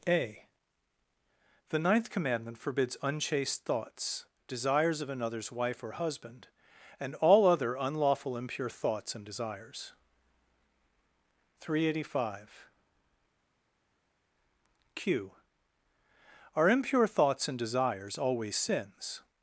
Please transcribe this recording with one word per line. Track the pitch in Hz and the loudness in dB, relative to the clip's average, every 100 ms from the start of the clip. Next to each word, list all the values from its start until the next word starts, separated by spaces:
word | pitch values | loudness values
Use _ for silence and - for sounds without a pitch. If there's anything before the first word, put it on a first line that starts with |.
| - | 2
A. | 170 117 107 _ _ _ _ _ _ _ _ _ _ _ _ _ | 2 0 -8 _ _ _ _ _ _ _ _ _ _ _ _ _
The | 156 | 0
ninth | 170 226 226 | 4 2 2
Commandment | 202 143 117 117 117 | -2 0 -2 -4 -8
forbids | 147 131 127 - | -4 0 -2 -2
unchaste | 135 151 - 143 135 - | -4 -4 -2 -2 -2 -6
thoughts, | - 123 110 - - - - _ - | -2 -4 -4 -10 -8 -8 -12 _ -12
desires | 123 131 143 165 151 | -4 2 2 2 0
of | 135 | -4
another's | 131 117 113 107 | -4 -4 -4 -8
wife | 120 123 120 | -4 -4 -4
or | 113 | -10
husband, | - 170 139 117 123 - _ _ - - - | -6 -6 -6 -14 -18 -20 _ _ -20 -20 -10
and | 135 | -10
all | 139 160 208 | 2 8 8
other | 190 170 120 | 8 4 2
unlawful | 127 135 156 143 139 139 | 0 -2 2 2 2 -2
impure | 120 123 - 123 | -6 -6 -6 -8
thoughts | - 135 107 - | -2 -2 -2 -6
and | 113 | -10
desires. | 104 101 113 98 113 - - - _ _ _ _ _ _ _ _ _ _ _ _ _ _ _ _ | -10 -8 -6 -8 -12 -14 -14 -18 _ _ _ _ _ _ _ _ _ _ _ _ _ _ _ _
Three | - 156 | -2 2
hundred | 160 | 2
eighty | 156 147 139 113 | 0 -2 -2 -2
five. | 101 104 - - _ _ _ _ _ _ _ _ _ _ _ _ _ _ _ _ _ _ _ _ _ _ - | -4 -16 -20 -20 _ _ _ _ _ _ _ _ _ _ _ _ _ _ _ _ _ _ _ _ _ _ -6
Q. | 208 135 98 - _ _ _ _ _ _ _ _ - - - - | -2 -2 -4 -16 _ _ _ _ _ _ _ _ -20 -20 -6 4
Are | 170 | 4
impure | 254 247 262 220 | 4 2 2 4
thoughts | - 143 131 - | 4 4 2 -4
and | 127 | -4
desires | 113 127 127 98 101 - | -2 2 0 -2 -8 -2
always | 131 120 107 | -2 0 -2
sins? | - - 170 101 _ - - _ _ | -4 -2 -2 -4 _ -14 -14 _ _